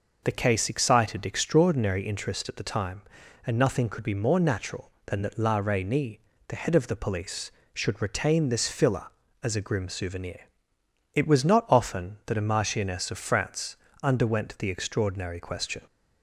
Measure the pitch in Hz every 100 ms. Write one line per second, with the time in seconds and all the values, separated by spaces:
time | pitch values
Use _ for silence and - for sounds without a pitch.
0 | _ _ - - 127 113 - - - 123
1 | 110 - 104 - - 156 180 143 104 95
2 | 98 101 - 95 - - - 113 92 98
3 | - - - - - 117 131 - 117 -
4 | 110 98 110 180 165 107 - - - _
5 | - 101 101 - 110 107 101 101 92 139
6 | 127 104 _ _ - 117 - 165 - 110
7 | - 90 87 - - _ _ - - 104
8 | 104 - 147 160 147 117 - - 139 92
9 | - _ _ _ 120 107 95 101 92 -
10 | 92 92 92 85 - _ _ _ _ _
11 | _ - 147 143 147 220 - 123 - 95
12 | 90 104 - 110 107 110 101 117 98 90
13 | - - - 113 92 - - - _ -
14 | 143 127 117 110 - - 101 90 - -
15 | 104 95 87 87 - - - - - _
16 | _ _